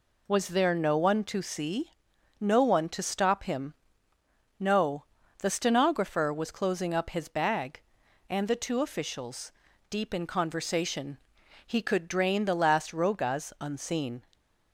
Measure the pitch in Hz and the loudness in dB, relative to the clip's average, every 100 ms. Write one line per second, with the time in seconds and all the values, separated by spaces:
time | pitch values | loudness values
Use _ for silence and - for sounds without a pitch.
0 | _ _ - 202 185 180 185 170 156 151 | _ _ 0 0 2 2 2 4 2 4
1 | 180 214 196 202 - - 151 208 330 _ | 4 2 0 -4 -4 -6 -4 -4 -6 _
2 | _ _ _ _ 208 220 269 170 160 - | _ _ _ _ 2 4 6 4 2 -6
3 | - - 190 196 - 139 139 - _ _ | -8 0 2 2 -2 -4 -6 -12 _ _
4 | _ _ _ _ _ _ 196 196 156 143 | _ _ _ _ _ _ 2 4 4 -2
5 | _ _ _ _ 196 - 240 233 302 311 | _ _ _ _ -4 0 2 4 4 2
6 | - - 151 151 160 - 190 180 180 165 | -2 0 0 -2 -6 -2 -2 -2 -2 -2
7 | 160 175 147 156 175 214 135 - _ _ | -2 -6 -4 -2 0 -2 -6 -12 _ _
8 | _ _ _ 190 196 240 - 240 302 - | _ _ _ -4 0 -2 -2 -2 -2 -4
9 | 151 - 120 131 - _ _ _ _ 208 | -6 -8 -10 -10 -14 _ _ _ _ -6
10 | 214 185 165 190 165 165 - 170 170 160 | -4 -6 -4 -2 -2 -2 -2 -2 -2 -6
11 | 139 139 _ _ _ - - 233 - 190 | -8 -12 _ _ _ -20 -4 -4 0 -2
12 | 165 180 185 202 202 170 160 156 - 160 | 0 0 2 2 0 2 4 4 2 -2
13 | 180 208 123 139 - - 147 143 - 165 | 0 0 -2 -2 -6 -10 -8 -8 -4 -4
14 | 131 123 _ _ _ _ _ | -4 -8 _ _ _ _ _